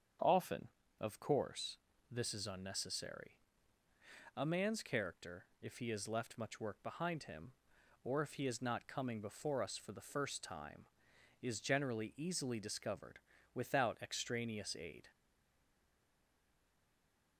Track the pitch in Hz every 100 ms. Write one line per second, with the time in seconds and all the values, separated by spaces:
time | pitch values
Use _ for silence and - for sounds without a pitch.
0 | _ - - 180 - - - _ _ _
1 | 107 - - 143 87 - - - _ _
2 | _ 120 113 107 101 92 95 98 95 -
3 | - 50 - - _ _ _ _ _ _
4 | - - - - 147 175 202 220 - 120
5 | 92 - 90 90 - _ 110 - 117 107
6 | 104 113 113 - 110 - 110 - 113 -
7 | 170 160 - 78 101 - _ - - -
8 | 113 143 147 - 135 113 127 113 - -
9 | 127 110 104 - 151 135 98 - - 101
10 | - 143 139 - - 82 73 - - _
11 | - - - - 123 107 - 139 139 113
12 | 110 - 170 180 135 113 101 - 117 95
13 | 60 - _ - - - 120 143 117 -
14 | 113 - - 120 117 107 95 - 82 -
15 | - _ _ _ _ _ _ _ _ _
16 | _ _ _ _ _ _ _ _ _ _
17 | _ _ _